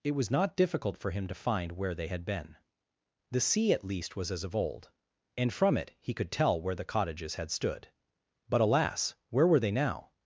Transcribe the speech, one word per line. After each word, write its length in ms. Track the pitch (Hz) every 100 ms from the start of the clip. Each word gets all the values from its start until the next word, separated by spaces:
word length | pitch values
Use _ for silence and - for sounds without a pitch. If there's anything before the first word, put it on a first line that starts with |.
It 80 | 143
was 200 | 143 107
not 240 | 139 185
difficult 420 | - 180 - 104 90
for 140 | 98
him 160 | 92 92
to 80 |
find 380 | 92 - 104 87
where 200 | 87 95
they 140 | 85 82
had 180 | 90
been. 300 | 87 98 78 - _ _ _ _ _ _ _
The 100 | 123
sea 340 | - 208 220
at 100 | 160
least 320 | 95 95 -
was 160 | - 87
as 120 | 90
of 120 | 90
old, 360 | 104 82 58 - _ _ _ _ -
and 160 | 123
from 240 | - 196 117
it 140 | - _
he 140 | -
could 180 | 117 95
tell 280 | - 151 85
where 140 | 87
the 100 | 90
cottages 500 | 87 113 90 80 78
had 160 | - 80
stood. 380 | - 104 - - _ _ _ _ _ _
But 120 | 117
alas, 540 | 107 139 - - - - _
where 180 | 120 175
were 120 | 151
they 120 | 104
now! 400 | 110 143 76 - _